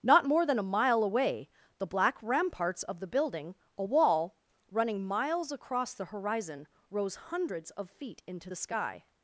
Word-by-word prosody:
Not 280 +7 +9
more 315 +5 +4
than 280 -5 +3
a 210 - 0
mile 220 +4 +4
away, 235 +6 +1 0.3
the - - -4
black - - +3
ramparts 220 - 0
of - - -7
the 190 - -7
building 185 - -1 0.2
a 195 - -3
wall 195 - +4 0.3
running 220 -2 0
miles 295 - -1
across 250 -3 -3
the 195 - -8
horizon 205 -8 -4 0.2
rose 200 -2 -2
hundreds 330 - -5
of 200 -3 -9
feet 260 +4 -13
into 180 0 -11
the 185 - -8
sky. - - -4
210 Hz, 170 wpm, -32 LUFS, 185-275 Hz, 0.3 s, Not